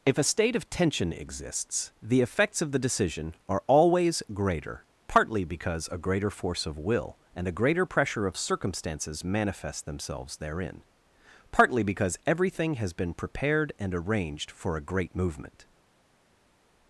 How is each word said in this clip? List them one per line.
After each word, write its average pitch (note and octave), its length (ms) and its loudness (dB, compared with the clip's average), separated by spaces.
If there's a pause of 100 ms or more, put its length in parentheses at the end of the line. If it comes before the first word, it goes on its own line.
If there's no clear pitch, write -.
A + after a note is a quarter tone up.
If C3+ 140 4
a D3 60 4
state A#3 320 2
of - 120 -2
tension A#2+ 460 2
exists, - 760 -6 (100)
the A#2+ 200 4
effects - 420 2
of C#3+ 100 -2
the C#3 60 0
decision E2 560 0 (160)
are F#2+ 180 0
always E3+ 540 6 (100)
greater F2+ 540 -2 (220)
partly A2+ 360 4
because E2 460 -4
a E2+ 80 -6
greater F#2+ 320 0
force - 380 -4
of D2 100 -8
will F2+ 400 -2 (160)
and F2+ 140 -4
a F2+ 40 -2
greater D3+ 320 2
pressure C#3 440 0
of F#2 100 -2
circumstances E2+ 880 -4
manifest F#2+ 600 -4
themselves D2 500 -8
therein; D#2 480 -6 (680)
partly B2+ 320 4
because G2 340 0 (100)
everything E3 480 0
has G#2 180 -4
been F2 220 -4
prepared D3 640 -2
and F#2+ 160 -2
arranged E2+ 560 -2
for E2+ 260 -4
a D2 80 -6
great F2+ 300 -2
movement. F2+ 500 -4 (1300)